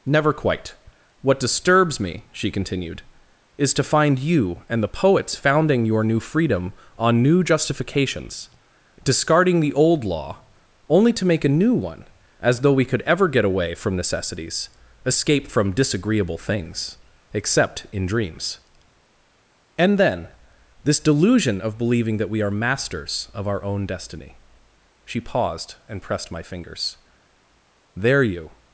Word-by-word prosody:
Never 150 +2 +3
quite. - - -4 0.5
What 135 0 +2
disturbs 170 +5 +3
me," 95 -5 -7
she - - -4
continued, 90 -3 -7 0.5
"is 140 -1 +3
to 145 - +2
find 150 -1 +3
you 130 - -1
and 115 -1 -2
the 105 - -4
poets 190 0 +3
founding 140 -4 +3
your 110 0 +1
new 110 +1 +1
freedom 110 - -1 0.2
on 115 +1 +3
new 165 +8 +5
justifications, 150 -4 -2 0.5
discarding 170 +6 +4
the 150 -3 0
old 155 +1 +4
law 85 -6 -6 0.5
only 205 +10 +6
to 200 -4 -3
make 165 -4 +2
a 145 0 +3
new 225 +8 +4
one, 80 - -6 0.3
as 120 +1 +1
though 140 0 +5
we 130 -2 +3
could 125 0 -3
ever 175 +6 +3
get 130 - +2
away 95 -3 -1
from 100 +1 -4
necessities, 80 -2 -4 0.4
escape 140 +2 +2
from 100 -7 -1
disagreeable 105 -8 -1
things, - - -6 0.4
except - - +1
in 95 -3 -4
dreams. 105 -5 -4 1.2
And 195 +4 +4
then, 90 - +2 0.5
this 150 0 +3
delusion 155 - +4
of 110 +1 -6
believing 120 -2 0
that 110 -1 -3
we 110 0 -2
are 100 - -1
masters 130 +7 -3
of 100 - -8
our 100 -2 -3
own 100 0 -4
destiny" 95 -2 -11 0.7
She - - -5
paused - - -5
and - - -11
pressed - - -7
my - - -9
fingers. 90 -3 -7 1.0
"There 130 +8 +3
you 85 -8 -5
130 Hz, 145 wpm, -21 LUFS, 100-155 Hz, 1.2 s, only